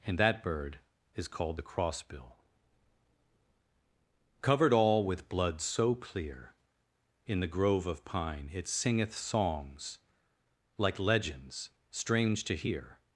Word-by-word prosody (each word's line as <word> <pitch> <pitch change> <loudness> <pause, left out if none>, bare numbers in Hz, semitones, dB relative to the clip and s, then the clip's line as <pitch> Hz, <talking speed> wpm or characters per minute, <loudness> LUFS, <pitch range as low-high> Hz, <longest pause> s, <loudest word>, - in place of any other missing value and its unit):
And 95 -5 -2
that 110 +1 +5
bird 75 -4 -5 0.4
is - - -5
called - - -5
the - - -8
crossbill; 65 -4 -5 2.0
Covered 140 +2 +5
all 110 -2 +6
with 90 -1 -4
blood 90 -4 -1
so 115 - +2
clear, 75 - -9 0.7
In 90 - -1
the 90 - 0
grove 95 +2 +2
of 85 -4 -6
pine 75 -3 -5
it 90 -2 -7
singeth 110 -3 +1
Songs, 75 - -2 0.8
like - - +1
legends, 80 - 0 0.2
strange 110 -1 +1
to - - 0
hear. - - -5
90 Hz, 120 wpm, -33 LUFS, 75-110 Hz, 2.0 s, all